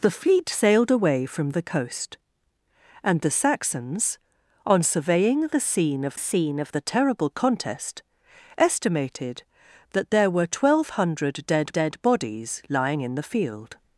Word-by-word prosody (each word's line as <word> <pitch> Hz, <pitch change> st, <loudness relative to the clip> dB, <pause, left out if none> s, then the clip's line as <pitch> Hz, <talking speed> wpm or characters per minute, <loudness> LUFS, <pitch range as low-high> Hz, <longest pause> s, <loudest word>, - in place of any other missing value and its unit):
The 215 Hz, -, +5 dB
fleet 365 Hz, -, +2 dB
sailed 220 Hz, +3 st, +4 dB
away 155 Hz, -, +2 dB
from 145 Hz, 0 st, -4 dB
the 170 Hz, -, -2 dB
coast, 150 Hz, -7 st, -5 dB, 0.9 s
and 185 Hz, -6 st, +1 dB
the 155 Hz, -, +1 dB
Saxons, 165 Hz, -, 0 dB, 0.5 s
on 195 Hz, -4 st, +5 dB
surveying 175 Hz, -, +2 dB
the 310 Hz, -1 st, 0 dB
scene 155 Hz, -, 0 dB
of 140 Hz, -1 st, -6 dB
scene 155 Hz, -6 st, -1 dB
of 150 Hz, -2 st, -6 dB
the 150 Hz, -, -3 dB
terrible 235 Hz, -, 0 dB
contest, 245 Hz, -, -3 dB, 0.5 s
estimated 145 Hz, -, 0 dB, 0.5 s
that 195 Hz, +3 st, -2 dB
there 210 Hz, -3 st, +4 dB
were 175 Hz, -1 st, +1 dB
twelve 295 Hz, -, +2 dB
hundred 155 Hz, -6 st, -2 dB
dead 155 Hz, 0 st, -1 dB
dead 155 Hz, -3 st, -2 dB
bodies 115 Hz, -, -1 dB
lying 140 Hz, +1 st, 0 dB
in 125 Hz, 0 st, -6 dB
the 150 Hz, -, -4 dB
field. 115 Hz, -, -5 dB
170 Hz, 140 wpm, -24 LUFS, 145-225 Hz, 0.9 s, The